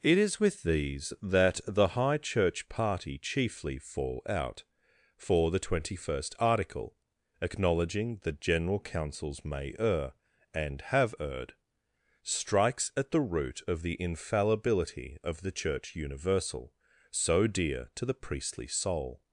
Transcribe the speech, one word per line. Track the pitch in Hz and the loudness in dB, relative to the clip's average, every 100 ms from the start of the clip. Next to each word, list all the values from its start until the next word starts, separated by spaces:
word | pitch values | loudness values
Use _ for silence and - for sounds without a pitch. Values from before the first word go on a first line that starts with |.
It | - 180 | 4 4
is | 208 - | 4 2
with | 208 - | 2 2
these | 85 78 71 69 73 - | 2 2 0 -4 -8 -8
that | 101 92 92 - - | 2 6 6 2 -2
the | 101 98 | 4 4
High | 123 131 147 | 4 0 0
Church | - 120 90 - - | 0 2 2 0 -8
party | - 110 90 - 69 | -2 -2 -2 -6 -8
chiefly | - 139 113 - 78 67 | -4 -2 -2 -4 -8 -8
fall | - - 65 64 - | -8 -6 -4 -6 -4
out, | 98 64 - _ _ _ _ _ | -2 -4 -8 _ _ _ _ _
for | _ - 87 82 | _ 2 4 6
the | 92 | 2
Twenty | - 85 - | 0 -2 -2
first | 98 - 69 - - | -8 -4 -4 -4 0
Article, | 117 113 - 69 53 _ _ _ _ _ | 2 2 0 -6 -10 _ _ _ _ _
acknowledging | 90 - 92 85 85 104 117 107 | -6 2 4 4 2 -2 -4 -4
that | 85 76 | -4 -2
General | - 82 85 101 | 0 2 2 -2
Councils | - 87 76 - 78 71 | -4 -4 -4 -6 -8 -6
may | 78 69 69 - | -6 -6 -6 -2
err | 113 85 65 - _ _ _ | 2 2 -2 -10 _ _ _
and | 82 76 69 | -4 -4 -6
have | - 135 120 - | 0 2 2 -2
erred, | 73 64 62 - _ _ _ _ _ _ | -6 -6 -10 -14 _ _ _ _ _ _
strikes | - - - 101 113 - - - | -6 -4 2 4 4 2 -4 -2
at | 139 | 2
the | 160 | 2
root | 123 85 65 - - | 2 0 0 -4 -2
of | 82 | -2
the | 85 82 | -2 -2
infallibility | 87 82 - 107 104 107 123 98 82 - 64 76 | -2 -4 0 2 4 2 4 2 0 -6 -12 -8
of | 85 80 | -6 -4
the | 92 | -6
Church | - 80 67 - 80 | -4 -2 -2 -6 -8
Universal, | 73 69 85 95 - 64 62 _ _ _ _ | -6 -4 2 2 0 -8 -12 _ _ _ _
so | - - 85 113 | -4 2 4 4
dear | 95 80 65 62 - | 2 0 -2 -8 -6
to | |
the | - | -4
priestly | - - 73 - - 58 | -4 -6 -6 -6 -8 -6
soul. | - 98 82 65 62 _ | -4 -2 -2 -4 -10 _